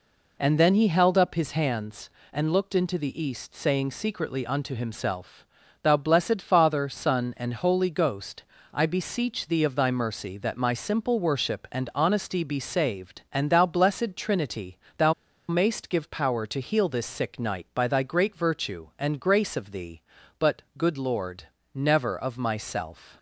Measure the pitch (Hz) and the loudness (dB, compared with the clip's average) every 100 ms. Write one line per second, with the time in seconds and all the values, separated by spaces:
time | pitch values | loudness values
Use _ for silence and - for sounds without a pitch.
0 | _ _ _ _ 143 151 170 196 220 165 | _ _ _ _ 0 4 6 6 4 6
1 | 180 185 180 175 151 160 147 117 107 - | 4 6 2 0 -2 0 0 0 -4 -12
2 | - _ - 143 156 180 190 185 180 175 | -20 _ -8 -2 2 0 2 0 0 -2
3 | 143 - 151 120 - - 156 139 135 - | -4 -4 -6 -6 -12 -2 0 0 -2 -2
4 | 214 - 156 131 123 143 139 120 120 - | -4 -4 -4 -4 -2 -4 -4 -6 -6 -2
5 | 113 92 - - _ _ _ _ 156 147 | -4 -4 -8 -20 _ _ _ _ 2 2
6 | 147 165 - 214 - 175 160 147 139 - | 4 2 4 -4 4 4 6 2 -4 -2
7 | 156 127 123 - 120 113 180 185 185 151 | 0 0 -2 -4 -6 -2 0 2 0 0
8 | 156 101 - - _ _ - - 160 185 | -2 -2 -12 -18 _ _ -10 -2 0 0
9 | - - 240 - - 165 151 131 131 127 | -4 -4 -4 -4 -4 0 0 2 0 0
10 | 113 - 101 101 110 117 123 123 - 220 | -2 -4 -10 -6 -6 -2 -2 -2 -2 -2
11 | 247 233 170 139 - 104 - 131 127 131 | 0 0 0 0 -2 -6 -6 -6 -6 0
12 | 165 202 - 180 151 139 - 185 143 98 | 0 0 -2 -4 -2 -6 -2 0 0 -2
13 | 92 - _ 139 143 170 180 175 190 - | -12 -18 _ -2 2 4 4 4 4 4
14 | 233 - - 196 143 117 92 - _ - | -6 -4 -2 -2 -2 -6 -8 -12 _ 0
15 | 160 160 _ _ - 170 208 214 - 170 | 2 2 _ _ -2 2 2 0 -2 -2
16 | 151 - 139 120 110 139 - 214 185 123 | -2 -2 0 0 -2 -6 0 0 2 0
17 | - - 131 - 117 92 - - 123 135 | -4 -4 -4 -2 -4 -4 -4 -2 2 2
18 | 131 170 208 - 165 160 - 87 80 - | 0 0 0 0 -2 -2 -6 -8 -12 -6
19 | 147 143 185 202 208 135 101 98 85 82 | -4 -2 2 2 2 -6 -6 -8 -8 -12
20 | _ - - _ 151 - _ 131 165 139 | _ -20 -20 _ 0 0 _ -2 -2 0
21 | 131 117 92 90 - _ _ 135 143 151 | -2 -2 -4 -10 -20 _ _ -2 2 2
22 | 123 95 127 120 120 110 - 107 82 82 | 2 -2 -4 -2 -2 -2 -4 -6 -6 -14
23 | - - | -20 -20